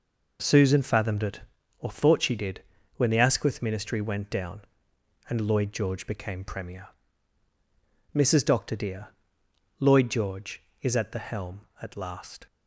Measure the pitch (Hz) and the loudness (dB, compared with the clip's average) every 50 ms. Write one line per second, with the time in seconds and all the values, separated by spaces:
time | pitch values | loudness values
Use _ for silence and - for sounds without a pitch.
0 | _ _ _ _ _ _ _ _ - - - 143 143 131 139 143 135 - - 110 | _ _ _ _ _ _ _ _ -2 6 6 6 8 8 4 2 2 2 2 2
1 | 110 113 104 104 107 101 - - - - _ _ _ _ _ _ - 110 - - | 2 2 -2 -2 -2 -4 -6 -10 -18 -20 _ _ _ _ _ _ -10 -10 -4 2
2 | - 147 165 - - - 123 101 107 95 95 - _ _ _ _ _ _ _ - | 4 4 4 4 2 -4 -2 -4 -4 -6 -6 -10 _ _ _ _ _ _ _ 0
3 | 127 110 113 113 120 131 - - - 143 - - 123 113 110 101 - - 123 107 | 0 2 4 4 4 4 4 2 0 -2 -2 0 -4 -4 -4 -4 -4 -4 -4 -4
4 | 104 110 104 101 101 - - 101 90 87 90 104 - _ _ _ _ _ _ _ | -2 -2 -4 -4 -4 -4 -4 -4 -4 -4 -10 -12 -16 _ _ _ _ _ _ _
5 | _ _ _ _ _ - 123 113 107 104 110 104 104 101 - - 98 95 95 92 | _ _ _ _ _ -4 -4 -2 0 2 2 2 2 0 -4 -4 -4 -4 -4 -6
6 | - - 104 - - - 92 92 98 - - 95 90 90 90 92 92 - _ _ | -6 -8 -8 -8 -8 -8 -8 -8 -8 -8 -8 -8 -10 -10 -12 -14 -16 -20 _ _
7 | _ _ _ _ _ _ _ _ _ _ _ _ _ _ _ _ _ _ _ _ | _ _ _ _ _ _ _ _ _ _ _ _ _ _ _ _ _ _ _ _
8 | _ _ - 143 139 - - 147 120 - 135 110 - - 123 101 107 98 92 95 | _ _ 0 2 2 4 4 2 4 2 0 0 0 -6 -8 -6 -6 -8 -8 -10
9 | 98 - _ _ _ _ _ _ _ _ _ _ _ _ _ _ 135 139 135 135 | -14 -18 _ _ _ _ _ _ _ _ _ _ _ _ _ _ 4 6 6 6
10 | 127 117 - 120 104 95 95 98 101 - - - _ _ _ _ - 127 113 120 | 4 2 -2 -2 -2 -2 -4 -8 -12 -14 -16 -16 _ _ _ _ -4 -2 0 0
11 | 107 - - 113 - - 120 104 92 90 92 101 - _ _ - - 107 - 104 | -2 -2 -8 -10 -8 -6 -6 -6 -6 -8 -10 -14 -18 _ _ -14 -14 -12 -10 -8
12 | 95 90 90 92 - - - - - _ _ _ _ | -8 -8 -8 -12 -14 -16 -18 -20 -20 _ _ _ _